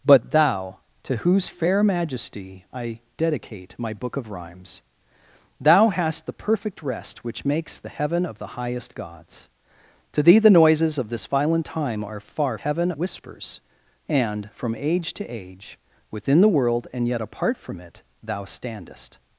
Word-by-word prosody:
But 140 -5 +7
thou, 95 -12 +2 0.3
To 130 - -2
whose 180 +8 +3
fair 190 +5 +1
majesty 125 - -2
I 120 -3 -6 0.2
dedicate 125 - -4
My 115 -2 -4
book 125 +5 -7
of 120 -6 -6
rhymes 90 -2 -10 0.8
thou 185 +9 +7
hast 165 -5 -1
the - - -7
perfect 215 -2 -2
rest 130 -6 -6
Which 115 +1 -7
makes 150 +4 -1
the - - -12
heaven 170 +4 -1
of - - -10
the - - -10
highest 125 0 -5
gods! 85 0 -12 0.7
To 150 - +2
thee 175 +7 +10
the 220 0 +8
noises 160 -4 +6
of 125 -5 -3
this 115 -2 -1
violent 155 +4 +1
time 125 -10 -3
Are 105 0 -8
far, 140 +6 -3
heaven 170 +5 -1
whispers; 175 +6 -5 0.5
and, 105 -8 -1
from 115 0 -4
age 165 +6 -2
to 205 - -6
age, 95 -4 -12 0.3
Within 135 - +3
the 215 - +8
world 120 - +1
and 120 -2 -1
yet 120 -1 -1
apart 110 - -2
from - - -11
it, 85 -2 -18 0.2
Thou 100 0 -5
standest! 105 +1 -8
130 Hz, 160 wpm, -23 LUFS, 110-165 Hz, 0.8 s, thee